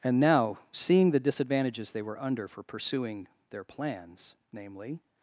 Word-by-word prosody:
And 125 Hz, -1 st, +2 dB
now, 140 Hz, -9 st, +5 dB
seeing 180 Hz, 0 st, +5 dB
the 140 Hz, -, +4 dB
disadvantages 135 Hz, -5 st, -1 dB
they 110 Hz, -, -6 dB
were 110 Hz, +1 st, -10 dB
under 130 Hz, -6 st, -4 dB
for -, -, -16 dB
pursuing 110 Hz, -8 st, -5 dB, 0.2 s
their -, -, -11 dB
plans, 90 Hz, +1 st, -9 dB, 0.2 s
namely. 105 Hz, +8 st, -12 dB
125 Hz, 150 wpm, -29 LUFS, 105-140 Hz, 0.2 s, now